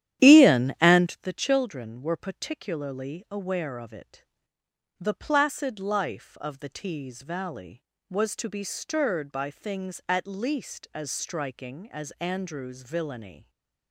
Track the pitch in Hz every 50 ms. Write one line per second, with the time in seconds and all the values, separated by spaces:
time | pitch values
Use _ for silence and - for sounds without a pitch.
0 | _ _ _ _ 247 269 302 320 285 185 135 120 123 135 - _ 160 170 175 175
1 | 180 170 - _ _ 185 180 - - - 269 269 254 214 - 131 117 110 113 120
2 | 131 156 170 - - 196 185 _ - - 311 _ - - 170 147 143 139 135 131
3 | 131 139 147 175 214 _ 202 208 185 180 190 180 165 143 127 120 120 117 113 92
4 | - _ - - _ _ _ _ _ _ _ _ _ _ _ _ _ _ _ _
5 | 175 214 202 _ - - 294 285 285 294 - - 294 269 220 196 190 202 208 208
6 | 180 131 101 117 - - - - - 151 139 135 - 139 _ - - 196 165 147
7 | 135 131 120 - 135 147 170 185 190 180 143 107 92 82 95 - _ _ _ _
8 | _ _ 180 196 220 208 - - - 208 202 202 202 - - - - - - 311
9 | 302 240 190 160 147 143 - 135 139 143 - _ - 214 196 190 190 185 175 -
10 | _ - 185 180 - 196 196 190 226 277 302 262 - - - - - _ _ 156
11 | 151 135 - - - - - 160 143 135 - - 135 123 127 156 202 - - 151
12 | 151 135 - _ 170 180 185 190 190 165 160 139 127 127 127 131 127 117 147 170
13 | 160 147 131 120 107 95 80 71 - _ _ _ _ _ _ _ _ _